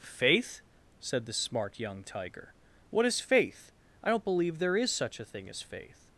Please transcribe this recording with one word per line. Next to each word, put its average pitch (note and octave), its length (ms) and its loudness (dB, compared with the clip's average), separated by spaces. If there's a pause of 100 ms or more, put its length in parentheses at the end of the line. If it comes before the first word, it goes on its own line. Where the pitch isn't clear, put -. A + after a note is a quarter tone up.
"Faith?" - 600 2 (380)
said A#2+ 260 -4
the A2 80 -8
smart - 460 -4
young G2 240 -6
tiger. - 500 -10 (360)
"What' A3+ 160 4
is A#3+ 140 0
faith? - 520 2 (300)
I - 80 0
don't A3+ 160 2
believe F3 340 2
there F3+ 180 2
is A#3+ 160 2
such - 260 -2
a A2+ 60 -8
thing G2 240 -10
as G#2 120 -10
faith." - 440 -14 (120)